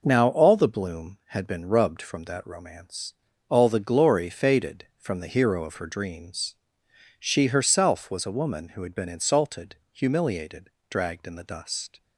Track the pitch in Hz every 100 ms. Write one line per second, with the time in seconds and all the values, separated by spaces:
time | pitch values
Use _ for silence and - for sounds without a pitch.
0 | 143 123 120 151 160 214 143 107 92 82
1 | 80 101 _ 104 98 87 87 113 98 82
2 | - 85 80 87 - 85 85 82 - -
3 | - _ _ _ _ 123 120 110 101 123
4 | 156 98 87 - 135 135 78 - - _
5 | - 92 82 127 120 90 78 - 82 101
6 | 101 82 87 - - _ _ _ _ _
7 | - _ - - 135 135 - - 190 95
8 | - 92 104 110 156 78 85 - 90 90
9 | 87 85 - 143 147 - 87 - _ -
10 | 131 156 160 87 78 82 - _ _ 98
11 | 87 85 85 85 85 82 - - - _
12 | _